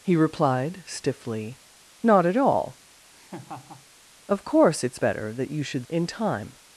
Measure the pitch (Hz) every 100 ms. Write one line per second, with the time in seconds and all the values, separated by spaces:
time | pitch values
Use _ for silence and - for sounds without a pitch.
0 | - 170 160 - 147 127 143 185 - -
1 | 147 123 - 110 107 131 - _ - -
2 | 226 202 170 214 254 101 - - _ -
3 | - - - 160 - 143 - 143 - -
4 | - - - 196 - 311 247 151 127 -
5 | 123 - 107 117 127 151 135 139 123 165
6 | 170 - 214 110 - - -